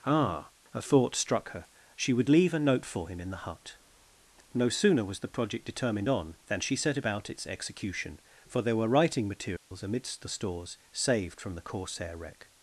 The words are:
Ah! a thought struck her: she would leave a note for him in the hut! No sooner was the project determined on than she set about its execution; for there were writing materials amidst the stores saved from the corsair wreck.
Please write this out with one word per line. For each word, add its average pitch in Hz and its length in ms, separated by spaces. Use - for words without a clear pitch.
Ah! 127 440
a 120 80
thought 131 340
struck - 340
her: - 180
she - 160
would 120 160
leave 165 280
a 160 40
note 139 260
for 85 220
him 90 120
in 90 100
the 95 160
hut! - 300
No 123 160
sooner 139 380
was 95 140
the - 80
project 113 360
determined 107 460
on 85 300
than 98 140
she 131 160
set 143 200
about 104 320
its - 160
execution; - 760
for 127 140
there 113 160
were 113 100
writing 135 400
materials 95 560
amidst 107 380
the 104 80
stores 90 480
saved 104 480
from 92 140
the 90 60
corsair 90 540
wreck. 82 320